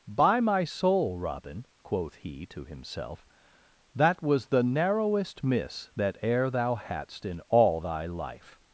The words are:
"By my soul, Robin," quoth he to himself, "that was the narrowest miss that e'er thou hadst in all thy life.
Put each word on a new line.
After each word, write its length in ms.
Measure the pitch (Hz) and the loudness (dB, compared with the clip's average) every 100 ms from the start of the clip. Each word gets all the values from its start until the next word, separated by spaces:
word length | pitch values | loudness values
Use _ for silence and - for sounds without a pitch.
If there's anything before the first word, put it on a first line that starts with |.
| - | -8
"By 320 | 107 160 240 | 2 4 4
my 240 | 226 190 | 2 0
soul, 560 | 170 - 185 190 120 90 | -2 0 2 2 0 -2
Robin," 460 | 87 69 71 80 127 _ | -6 -6 -10 -12 -14 _
quoth 320 | - 98 80 | -4 -4 -4
he 300 | - 90 69 80 | -8 -12 -10 -12
to 180 | - | -12
himself, 600 | 69 73 - - 60 - _ _ _ _ _ _ _ | -12 -14 -12 -10 -10 -12 _ _ _ _ _ _ _
"that 280 | 113 156 180 | 2 2 2
was 260 | 151 143 - | 0 0 4
the 160 | 131 | 2
narrowest 800 | 123 135 180 214 214 208 190 - | 4 2 0 0 0 0 -4 -4
miss 480 | 131 120 69 - - | 0 0 -2 -10 -12
that 220 | - 101 - | -2 -2 0
e'er 260 | 113 120 131 | -2 0 0
thou 260 | 123 120 | 0 -2
hadst 500 | 117 - 85 71 - | -4 -4 -8 -8 -10
in 160 | 101 85 - | -8 -8 4
all 300 | 117 107 82 | 6 6 4
thy 260 | 85 80 82 | -4 -4 -4
life. 540 | 85 71 - - - _ | -6 -8 -10 -20 -20 _